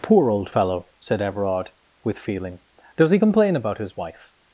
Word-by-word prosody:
"Poor 200 - +5
old 100 -3 -2
fellow!" 90 -1 -1
said 110 - -2
Everard, 100 -2 -3 0.3
with - - -4
feeling. 95 -3 -7 0.4
"Does 160 0 +5
he 205 - +6
complain 210 -2 +4
about 110 -7 -3
his 105 -4 -9
wife?" - - -11
105 Hz, 170 wpm, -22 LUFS, -, 0.4 s, he